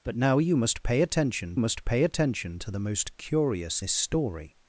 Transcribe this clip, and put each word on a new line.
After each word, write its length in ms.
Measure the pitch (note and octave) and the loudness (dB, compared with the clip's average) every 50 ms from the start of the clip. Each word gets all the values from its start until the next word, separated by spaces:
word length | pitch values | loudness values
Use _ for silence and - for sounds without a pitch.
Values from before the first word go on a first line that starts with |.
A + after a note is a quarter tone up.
| _ | _
But 120 | B2 G2+ | -6 -2
now 240 | A#2 C3 C3+ C3 C#3+ | 2 2 4 4 4
you 180 | D#3+ F3 F3 | 4 4 4
must 260 | C3+ A2+ A2+ - - - | 4 2 2 -2 0 0
pay 180 | - A#2 C3 | 2 4 4
attention 560 | E3+ F3 - E3+ D3+ C3 G#2+ - - F2 F2 B2+ | 2 2 2 0 0 0 0 -4 -6 -4 -2 0
must 260 | A2+ A2+ - - - | 0 0 -2 -2 -2
pay 180 | - A#2+ A#2+ D3+ | 0 2 2 2
attention 560 | E3+ - - D#3 C#3 A2+ - - F2 E2+ F2 | 2 2 0 0 0 0 -4 -6 -8 -8 -8
to 120 | - - | -8 -6
the 80 | F#2+ G2+ | -4 -4
most 380 | G2+ G#2 G#2+ - - - - | -4 -2 -2 -2 -4 -6 -8
curious 640 | - - - D3 D#3 D3+ C#3 G#2+ F2+ E2 D#2+ - - | -14 -6 -2 0 2 2 2 0 -2 -4 -6 -6 -6
this 120 | G2 F#2 | -4 -4
story. 640 | - - - - - D#3+ D3+ G#2+ E2+ E2 D#2 E2 _ _ _ | -2 -4 -2 -2 0 0 0 -2 -4 -8 -12 -14 _ _ _